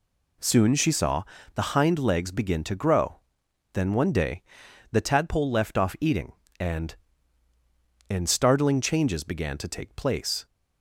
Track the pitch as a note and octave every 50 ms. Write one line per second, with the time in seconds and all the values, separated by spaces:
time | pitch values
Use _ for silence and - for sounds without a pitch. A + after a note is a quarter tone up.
0 | _ _ _ _ _ _ _ _ - - - A#2+ G#2+ A2 C3+ C#3+ - D#3+ D3+ -
1 | - C#2 C2+ D#2 F#2 - - - - - _ - G2+ - - C#3 C#3+ E3 F3 D#3
2 | C3+ A2+ F2+ E2+ F2+ F#2 F2+ G2+ A2 F#2 F2 D#2+ D2+ - G2+ F#2+ - D#3+ D#3 A2+
3 | C2 - - _ _ _ _ _ _ _ _ _ _ _ - G2 F#2 F#2+ G#2 A2+
4 | D3 G3 C#3+ F#2+ D#2 B1+ B1+ - _ _ - - - - - - - _ - A2
5 | - - C#3+ C#3+ D#3+ - - D#3+ D3 C#3 A#2+ A2 G#2+ - - A2 F#2+ F#2 - -
6 | D3 D#3+ C3+ F2+ B1+ - - _ _ _ _ _ F#2 F2 E2 D#2+ D#2+ D#2+ - -
7 | _ _ _ _ _ _ _ _ _ _ _ _ _ _ _ _ _ _ _ _
8 | _ _ G2+ F#2 F2 E2+ - - - B2 C3+ C#3+ D3 C#3+ C#3 C3 A#2+ - D#3+ D#3+
9 | D#3 B2+ F2 D#2 D2+ - F2+ D#2+ D#2+ D2 C#2 C#2+ - E2+ - - - _ _ -
10 | - C#3 G#2 D2 - - - - - _ _ _ _ _ _ _